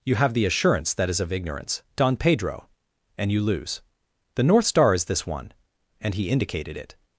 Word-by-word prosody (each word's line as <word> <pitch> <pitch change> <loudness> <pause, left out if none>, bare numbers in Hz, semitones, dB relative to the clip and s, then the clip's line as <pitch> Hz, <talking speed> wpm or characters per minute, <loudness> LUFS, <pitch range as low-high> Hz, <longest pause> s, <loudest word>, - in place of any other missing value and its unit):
"You 130 -1 +1
have 140 -3 +2
the 115 -4 +2
assurance 90 - +2
that 90 -1 -1
is 90 - 0
of 95 -2 -4
ignorance, 80 -9 -5
Don 130 -2 +2
Pedro; 165 +3 0 0.5
and 100 -1 -1
you 105 0 +1
lose. 105 -5 -3 0.5
The 120 - 0
North 220 - +6
Star 155 - +5
is 90 -2 0
this - - -2
one." - - -8 0.5
And 105 -2 -3
he 100 -2 -3
indicated - - -3
it. - - -14
105 Hz, 190 wpm, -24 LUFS, 90-130 Hz, 0.5 s, North